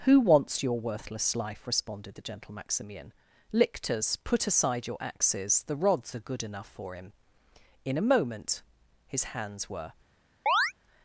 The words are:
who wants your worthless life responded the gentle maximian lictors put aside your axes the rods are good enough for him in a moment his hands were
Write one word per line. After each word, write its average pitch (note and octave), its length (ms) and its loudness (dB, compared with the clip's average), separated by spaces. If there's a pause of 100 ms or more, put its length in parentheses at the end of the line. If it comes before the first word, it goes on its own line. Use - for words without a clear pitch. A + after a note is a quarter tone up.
who C4+ 140 10
wants E3 440 6
your A#2+ 160 0
worthless A2 560 -4
life G#2+ 320 -6
responded G#2 480 -6
the - 80 -16
gentle G#2+ 320 -12
maximian G2+ 580 -8 (400)
lictors - 640 0
put - 320 -2
aside B2+ 380 0
your A#2 140 -8
axes - 640 -2
the D3+ 100 -4
rods D#3 400 2
are A#2 60 -6
good B2 240 -6
enough G2+ 240 -10
for F#2 260 -10
him F#2 200 -14 (720)
in C3+ 140 0
a A3+ 120 2
moment B2 520 0 (460)
his - 260 -6
hands G#2 340 -6
were D#2+ 260 -8 (1120)